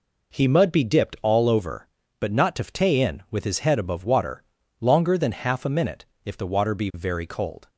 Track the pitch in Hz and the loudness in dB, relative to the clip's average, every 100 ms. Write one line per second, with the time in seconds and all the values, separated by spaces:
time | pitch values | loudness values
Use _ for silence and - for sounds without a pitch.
0 | _ _ _ - 131 151 190 160 113 151 | _ _ _ 0 4 4 4 2 2 2
1 | 101 - 110 113 117 110 90 55 _ _ | 0 -2 2 2 4 2 0 -10 _ _
2 | _ _ 107 107 175 - 110 - 190 135 | _ _ -2 0 0 -2 -10 -2 2 2
3 | 120 69 - 104 104 95 156 135 90 87 | 0 -4 -6 -4 -4 -2 0 0 -2 -6
4 | 95 127 78 64 _ _ _ _ 117 151 | 0 0 0 -10 _ _ _ _ 2 2
5 | 175 185 143 101 123 127 139 147 120 - | 2 0 -2 -2 -4 -4 -4 -2 -4 -6
6 | - _ 104 - 92 98 104 98 101 87 | -20 _ -12 -8 -2 0 0 -2 -4 -4
7 | 92 87 82 - 90 - - | -4 -4 -6 -6 -6 -8 -20